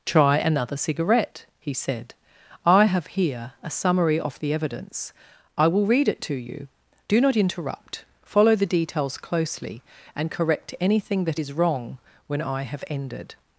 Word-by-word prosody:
"Try 145 Hz, -3 st, +5 dB
another 145 Hz, -4 st, 0 dB
cigarette," 165 Hz, -, 0 dB
he 145 Hz, -4 st, -6 dB
said, 120 Hz, -2 st, -5 dB, 0.5 s
"I 190 Hz, +5 st, +8 dB
have 185 Hz, -6 st, +2 dB
here 130 Hz, -10 st, -3 dB
a -, -, -7 dB
summary 175 Hz, -1 st, +2 dB
of 150 Hz, -4 st, -5 dB
the 150 Hz, -1 st, -2 dB
evidence. 155 Hz, -1 st, -5 dB, 0.4 s
I 155 Hz, -, +5 dB
will 200 Hz, +4 st, +3 dB
read 260 Hz, +5 st, +4 dB
it -, -, 0 dB
to 145 Hz, -, -3 dB
you. 135 Hz, +3 st, -9 dB, 0.4 s
Do 215 Hz, -, +4 dB
not 270 Hz, 0 st, +4 dB
interrupt. 195 Hz, -4 st, -2 dB, 0.2 s
Follow 220 Hz, +2 st, +5 dB
the 200 Hz, -2 st, +1 dB
details 165 Hz, -6 st, -1 dB
closely, 160 Hz, -7 st, -4 dB, 0.3 s
and 155 Hz, +2 st, -3 dB
correct 160 Hz, -2 st, -1 dB
anything 195 Hz, 0 st, +1 dB
that 160 Hz, -1 st, -2 dB
is 140 Hz, -2 st, -4 dB
wrong 145 Hz, -7 st, -1 dB, 0.3 s
when 145 Hz, 0 st, -3 dB
I 135 Hz, -3 st, -3 dB
have 140 Hz, +2 st, -8 dB
ended." 140 Hz, -4 st, -8 dB
160 Hz, 160 wpm, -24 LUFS, 140-185 Hz, 0.5 s, I